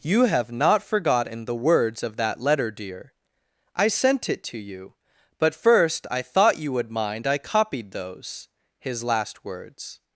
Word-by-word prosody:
You 210 +11 +4
have 120 - 0
not 155 - +3
forgotten 120 - -1
the 120 - -4
words 115 -4 +2
of 110 -2 -6
that 110 0 -2
letter, 135 -4 +1
dear? 100 -3 -12 0.6
I 200 +3 +3
sent 260 +4 +1
it - - -3
to 120 - -7
you, 100 -2 -13 0.4
but 160 0 +2
first 165 -3 +4
I 125 0 -2
thought 195 - +4
you 150 -2 -5
would 120 -2 -2
mind 110 +2 -4
I 140 +1 +2
copied 140 - -2
those, 90 0 -10 0.3
his 120 -3 -6
last 115 -3 -3
words. - - -11
120 Hz, 165 wpm, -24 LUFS, 110-165 Hz, 0.6 s, You